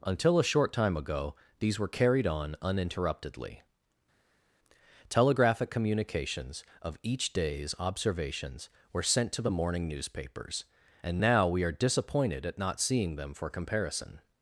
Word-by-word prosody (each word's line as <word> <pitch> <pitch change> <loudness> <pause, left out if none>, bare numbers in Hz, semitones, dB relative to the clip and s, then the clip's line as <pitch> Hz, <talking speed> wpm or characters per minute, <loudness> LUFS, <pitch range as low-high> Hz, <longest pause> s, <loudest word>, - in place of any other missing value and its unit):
Until 160 - +4
a - - +6
short 145 -3 +3
time 105 -8 +2
ago, 75 0 -5 0.2
these 105 -1 +1
were 105 -2 -1
carried 125 +5 +4
on 75 -2 -2
uninterruptedly. 90 -3 -3 1.5
Telegraphic 125 -1 +5
communications 105 - -2 0.2
of 85 -3 -8
each 125 +4 -1
day's 75 -1 -2
observations 85 - -3 0.2
were - - -2
sent - - +3
to - - -2
the - - +1
morning 85 -1 -1
newspapers; 70 -3 -7 0.4
and 90 +2 -2
now 115 -4 +6
we 90 +1 +1
are 85 - +1
disappointed 130 - 0
at - - -6
not 95 -1 -3
seeing 105 - +1
them 70 -1 -8
for - - -7
comparison. 95 +2 -4
95 Hz, 135 wpm, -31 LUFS, 80-115 Hz, 1.5 s, a